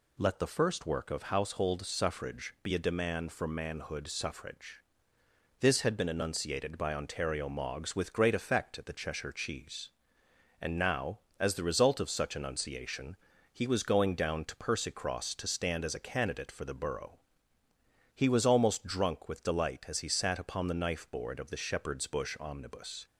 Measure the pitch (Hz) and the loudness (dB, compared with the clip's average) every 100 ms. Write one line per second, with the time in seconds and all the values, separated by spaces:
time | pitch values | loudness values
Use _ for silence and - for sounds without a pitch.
0 | _ - 98 - 87 - 170 - 85 69 | _ 0 0 2 -4 2 0 0 -2 -2
1 | - 73 - 98 101 - 95 90 95 - | -2 -6 0 0 0 0 2 2 -2 0
2 | 95 - - - - - 98 90 85 87 | 0 0 -8 -8 -12 -8 0 2 2 0
3 | 87 82 82 - 82 80 80 78 - 76 | 0 -2 -4 -4 -4 -2 -4 -6 -6 -8
4 | 73 - 87 - - - - - _ _ | -6 -4 -4 -6 -12 -12 -16 -18 _ _
5 | _ _ _ _ _ _ 131 135 123 107 | _ _ _ _ _ _ 6 6 2 2
6 | 87 82 82 80 76 67 76 82 78 73 | 0 0 -2 -2 -4 -4 -4 -2 -2 -2
7 | 73 - 82 76 69 71 65 69 82 95 | -4 -2 0 0 -2 -2 -2 -4 -4 -2
8 | 90 - 113 101 - 120 - - - - | -2 4 6 4 2 0 0 -12 -10 -6
9 | - - 71 - - 69 67 - - _ | -6 -6 -8 -6 -6 -8 -10 -12 -12 _
10 | _ _ _ _ _ _ 82 82 92 76 | _ _ _ _ _ _ -2 2 2 2
11 | 71 107 _ _ 101 98 85 82 127 - | -2 -6 _ _ 0 2 0 6 6 4
12 | 80 - 78 78 69 64 - 64 64 - | -2 -2 -2 -2 -4 -4 -6 -8 -8 -8
13 | 67 95 _ _ _ - 123 117 - 101 | -8 -12 _ _ _ -4 2 2 6 6
14 | 98 87 80 80 80 - - 113 90 - | 6 4 0 0 -4 -6 0 0 -2 -4
15 | - 60 - - - - 92 82 80 76 | -4 -2 -6 -6 -4 -2 0 0 -2 -4
16 | - 131 107 - 67 - 71 67 73 58 | -4 0 0 -2 -8 -8 -10 -4 -4 -4
17 | - - _ _ _ _ _ _ _ _ | -10 -18 _ _ _ _ _ _ _ _
18 | _ - 135 120 120 123 113 - 92 90 | _ 2 4 6 8 8 6 4 -4 2
19 | 95 78 - 82 - 85 78 65 - 76 | 2 2 -6 -4 0 2 2 -2 -6 -6
20 | 76 - 95 87 85 98 90 85 85 80 | -2 0 0 0 -2 -2 0 2 0 -2
21 | - 62 60 67 69 73 - 82 - 67 | -6 -6 -4 -6 -6 -6 -2 -2 -2 -4
22 | - 73 67 - 73 71 67 - - - | -2 -2 -2 -6 -8 -8 -10 -12 -12 -12
23 | - | -12